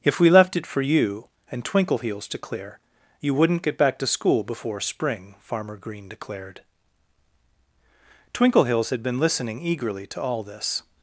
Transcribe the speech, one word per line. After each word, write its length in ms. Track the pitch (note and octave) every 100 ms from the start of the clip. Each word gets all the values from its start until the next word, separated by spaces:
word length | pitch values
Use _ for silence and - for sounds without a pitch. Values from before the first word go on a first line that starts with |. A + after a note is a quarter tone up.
"If 160 | D3 -
we 100 | E3+
left 260 | F#3 F3+
it 100 | E3+
for 160 | - C#3
you 440 | C3+ D#3 G#2+ G2+ - _ _
and 120 | B2
Twinkleheels 640 | - G3 F3+ B2+ A#2 G2+ -
to 80 | -
clear, 420 | - G#2+ G2 - _ _ _ _
you 120 | C#3+
wouldn't 300 | C3+ D#3+ E3+
get 140 | D#3+ C3+
back 220 | C#3+ -
to 80 | C3
school 360 | - F3+ B2+
before 360 | G#2 A#2 A#2 G2+
spring," 560 | - - D3+ G#2 G2 G#2
Farmer 320 | - A2+ G#2+
Green 320 | G#2 A2 G#2 G2
declared. 540 | F#2+ - G2 F#2+ F#2 _ _ _ _ _ _ _ _ _ _ _ _ _ _ _ _ _
Twinkleheels 580 | - B3 A#3 B2 A#2 A2+
had 120 | B2
been 160 | A#2+ B2
listening 420 | D#3+ - A#2 A2+
eagerly 460 | E3+ D#3+ A#2 G2 G2
to 140 | F3
all 220 | C#3 A#2
this. 400 | G2+ G#2 - - _ _